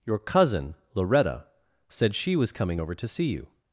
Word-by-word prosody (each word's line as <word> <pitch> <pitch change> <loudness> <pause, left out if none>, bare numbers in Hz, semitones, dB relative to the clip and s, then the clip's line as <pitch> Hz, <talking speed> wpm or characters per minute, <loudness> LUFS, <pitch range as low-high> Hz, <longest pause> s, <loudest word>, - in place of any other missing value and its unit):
"Your 110 -2 -1
cousin, 105 - +2 0.2
Loretta, 95 -2 +2 0.4
said 110 -3 0
she 185 +10 0
was 125 -9 +2
coming 85 -3 -3
over 85 +2 -5
to 90 - -6
see 160 +6 -1
you." - - -8
105 Hz, 175 wpm, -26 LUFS, 90-140 Hz, 0.4 s, cousin